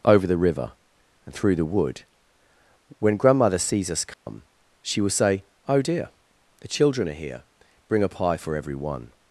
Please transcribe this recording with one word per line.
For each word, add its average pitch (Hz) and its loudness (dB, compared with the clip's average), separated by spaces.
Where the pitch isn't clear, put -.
Over 104 6
the 90 2
river, 78 0
and - -20
through 98 0
the 80 -2
wood 78 -2
When 107 2
grandmother 127 4
sees 90 -4
us 78 -6
come, - -16
She - -6
will 101 0
say, 98 0
Oh 139 2
dear, 165 -4
The - -18
children 127 0
are 76 -10
here, 64 -10
Bring 107 2
a 95 2
pie 87 0
for 80 -6
every 71 -6
one. 67 -10